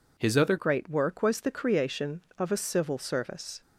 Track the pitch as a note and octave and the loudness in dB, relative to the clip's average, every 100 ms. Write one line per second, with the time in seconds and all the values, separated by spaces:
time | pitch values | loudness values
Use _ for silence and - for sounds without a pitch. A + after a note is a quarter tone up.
0 | _ _ A2+ B2 D3 F#3+ E3 C#3 - D3+ | _ _ 2 4 4 2 2 0 0 0
1 | C#3 - G#3+ A3+ C4+ - B3+ F#3 C3 - | 0 2 0 0 -4 -2 2 2 0 -2
2 | C#3+ E3 _ - F3+ G3+ - F3+ D3+ C3+ | -6 -6 _ -6 -4 -2 0 -2 0 -4
3 | - C3+ A#2+ - - - _ | -2 -4 -4 -10 -12 -14 _